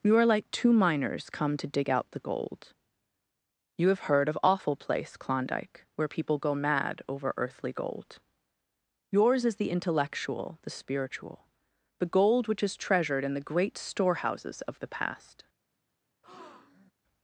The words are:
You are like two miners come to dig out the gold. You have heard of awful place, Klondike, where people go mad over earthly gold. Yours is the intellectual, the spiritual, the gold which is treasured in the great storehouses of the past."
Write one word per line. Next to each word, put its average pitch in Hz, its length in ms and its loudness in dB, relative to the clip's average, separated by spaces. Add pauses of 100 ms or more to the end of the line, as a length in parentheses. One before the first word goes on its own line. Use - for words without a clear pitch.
You 214 140 6
are 233 80 6
like 220 240 2
two - 240 4
miners 151 560 2
come 147 280 -2
to 147 100 -6
dig 143 200 -2
out 127 220 0
the - 160 -10
gold. - 480 -6 (1040)
You 175 120 4
have 190 220 0
heard 143 160 4
of 156 140 -2
awful 185 340 2
place, - 400 -4
Klondike, - 680 -4 (100)
where 151 120 -2
people 151 320 -2
go 147 160 0
mad 143 520 0
over 139 300 -4
earthly 127 340 -4
gold. - 460 -8 (920)
Yours 233 340 4
is 226 120 0
the 208 120 -2
intellectual, 151 960 -2
the - 80 -8
spiritual, - 720 -8 (560)
the 175 80 0
gold 214 400 4
which 214 160 0
is 196 120 -2
treasured 147 480 0
in 139 120 -2
the 143 120 -6
great 180 300 0
storehouses - 880 -2
of - 160 -10
the - 80 -8
past." - 560 -8 (1800)